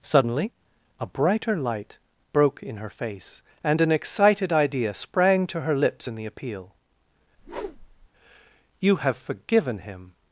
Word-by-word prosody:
Suddenly 140 - +2 0.5
a - - -4
brighter 220 0 0
light 115 -8 -5 0.4
broke 145 -2 +3
in 110 - -9
her 105 +1 -9
face 100 -4 -9 0.2
and 150 +2 +2
an 165 -1 +4
excited 200 +4 +4
idea 140 -8 +1
sprang 185 - +3
to 170 -2 -5
her 155 -2 0
lips 135 -2 0
in 120 - -7
the 110 0 -9
appeal: 105 -4 -10 2.1
"You 195 -1 +4
have 135 -3 -1
forgiven 130 - -1
him?" 90 -2 -15
140 Hz, 135 wpm, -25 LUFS, 110-180 Hz, 2.1 s, an